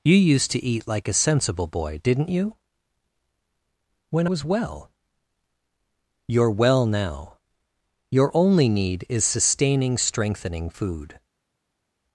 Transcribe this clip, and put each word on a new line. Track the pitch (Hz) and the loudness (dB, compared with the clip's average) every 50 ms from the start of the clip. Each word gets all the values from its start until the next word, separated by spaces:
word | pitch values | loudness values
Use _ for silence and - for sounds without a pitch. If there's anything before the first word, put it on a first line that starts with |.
| _ | _
You | 151 180 | 6 6
used | 202 190 165 143 131 - - | 6 6 4 4 2 2 -2
to | - 120 - | -4 -4 -2
eat | 127 117 113 - | -2 -4 -4 -4
like | - 110 107 - | -4 -6 -4 -4
a | - 101 | -2 -2
sensible | - - 156 156 139 - - 90 90 87 | 0 2 2 2 2 0 -2 -2 -4 -6
boy, | 80 - 87 80 76 78 78 | -4 -4 -6 -6 -6 -8 -4
didn't | - 123 123 131 151 180 | 0 0 0 0 0 -2
you?" | 180 175 196 214 - _ _ _ _ _ _ _ _ _ _ _ _ _ _ _ _ _ _ _ _ _ _ _ _ _ _ _ _ _ _ _ | -2 -2 -2 -4 -6 _ _ _ _ _ _ _ _ _ _ _ _ _ _ _ _ _ _ _ _ _ _ _ _ _ _ _ _ _ _ _
"When | 156 160 170 | -2 -2 0
was | 175 185 156 | 0 -2 -4
well." | 139 151 190 226 220 - 76 73 - _ _ _ _ _ _ _ _ _ _ _ _ _ _ _ _ _ _ _ _ _ _ _ _ _ _ _ _ | -2 -4 -4 -4 -4 -6 -10 -14 -16 _ _ _ _ _ _ _ _ _ _ _ _ _ _ _ _ _ _ _ _ _ _ _ _ _ _ _ _
"You're | - 117 120 120 117 | 0 2 2 2 2
well | 104 98 117 123 131 131 123 | 2 2 4 4 4 4 2
now. | 110 104 104 101 87 73 69 76 - - _ _ _ _ _ _ _ _ _ _ _ _ _ _ _ | 0 0 -2 -2 -4 -6 -10 -14 -16 -20 _ _ _ _ _ _ _ _ _ _ _ _ _ _ _
Your | 127 131 135 135 - | 0 2 2 2 2
only | 165 180 196 196 175 139 | 2 2 4 4 4 4
need | 117 104 101 95 92 90 87 - | 2 2 0 0 -2 -4 -6 -6
is | - 127 113 | -6 -4 -2
sustaining, | 101 - - 117 - - - - 143 139 139 135 131 127 123 | -2 -2 -2 -2 -2 -2 0 0 0 0 2 0 0 -2 -2
strengthening | 123 - - - - 104 104 98 - - 95 87 82 82 82 | -2 -4 -4 -2 -2 -2 -2 -4 -4 -6 -8 -8 -6 -8 -10
food. | - - 110 95 85 78 73 - - - _ _ _ _ _ _ _ _ _ _ _ _ _ _ _ _ _ _ | -8 -6 -6 -6 -6 -8 -10 -14 -20 -20 _ _ _ _ _ _ _ _ _ _ _ _ _ _ _ _ _ _